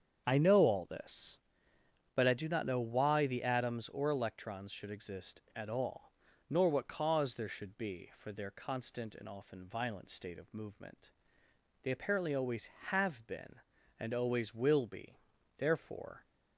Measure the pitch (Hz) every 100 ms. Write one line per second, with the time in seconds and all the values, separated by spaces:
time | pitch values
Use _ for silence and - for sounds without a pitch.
0 | _ _ - 139 165 202 143 98 87 -
1 | - - - - _ _ _ _ _ _
2 | _ - 127 123 156 165 - 127 117 120
3 | 143 151 143 123 123 123 120 120 113 139
4 | 147 143 113 - - 98 98 - 101 104
5 | - 95 - - _ 110 107 120 120 -
6 | - _ _ _ _ 156 180 143 - -
7 | 156 160 139 - 107 - 98 - 110 87
8 | 98 - 107 101 98 - - 131 - -
9 | 113 - 104 98 - 92 92 113 123 98
10 | - - 92 87 87 107 107 101 95 -
11 | - _ _ _ _ _ _ _ 131 131
12 | - 202 170 139 127 113 - - - 190
13 | 196 123 - 90 - - _ _ _ _
14 | 113 120 123 120 107 113 131 151 110 98
15 | - - _ _ _ - 147 160 - -
16 | - - _ _ _